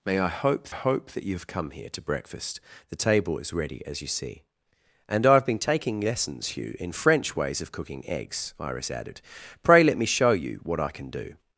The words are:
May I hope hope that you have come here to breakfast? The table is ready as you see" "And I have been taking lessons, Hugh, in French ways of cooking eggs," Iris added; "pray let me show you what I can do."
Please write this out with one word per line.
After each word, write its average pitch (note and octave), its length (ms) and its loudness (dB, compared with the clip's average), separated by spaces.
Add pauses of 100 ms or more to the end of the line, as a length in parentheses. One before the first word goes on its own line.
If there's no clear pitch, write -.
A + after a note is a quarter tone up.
May F#2+ 140 2
I F#2 100 2
hope - 400 0
hope - 420 -2
that - 120 -8
you F#2+ 100 -2
have F2 140 -8
come D#2+ 220 -6
here D2+ 200 -12
to - 120 -12
breakfast? - 580 -6 (300)
The E2+ 80 -12
table F#2 400 2
is - 160 -10
ready D#2 320 -4
as D2 160 -10
you C#2+ 60 -10
see" - 340 -8 (680)
"And G#2+ 180 2
I C3+ 100 10
have C3 100 4
been A2+ 120 0
taking B2+ 440 -2
lessons, G#2 460 -2
Hugh, - 300 -6
in F2 140 -6
French - 420 2
ways D2 280 -2
of D#2+ 100 -8
cooking C#2+ 380 -10
eggs," - 500 -8
Iris C2 300 -6
added; - 320 -8 (400)
"pray E3+ 220 10
let C3 120 4
me A2 80 0
show A#2+ 280 4
you B1+ 300 0
what D#2+ 200 -2
I C#2+ 80 0
can C2 200 -12
do." B1+ 280 -10 (200)